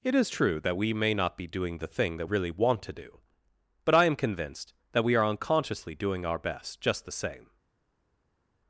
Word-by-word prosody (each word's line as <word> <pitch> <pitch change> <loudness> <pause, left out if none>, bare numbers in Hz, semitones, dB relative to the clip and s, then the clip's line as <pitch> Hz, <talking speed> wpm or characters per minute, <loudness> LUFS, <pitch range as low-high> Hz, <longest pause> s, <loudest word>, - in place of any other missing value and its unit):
"It 260 +1 +1
is 255 -7 +5
true 75 - +1
that 90 +3 0
we 110 +3 +1
may 110 0 +3
not 90 -4 -1
be 95 - -7
doing 85 0 -5
the - - -7
thing 80 - -1
that 85 -1 -6
really 95 -3 0
want 115 +5 +2
to - - -9
do, - - -17 0.7
but 160 - +7
I 170 - +10
am 160 -4 +3
convinced 90 - -5 0.2
that 115 - +3
we 120 +1 +4
are 110 -2 +5
unconsciously 105 - -1
doing 90 0 -3
our 85 0 -1
best, - - -7
just - - 0
the - - -12
same. - - -7
100 Hz, 205 wpm, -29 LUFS, 85-120 Hz, 0.7 s, I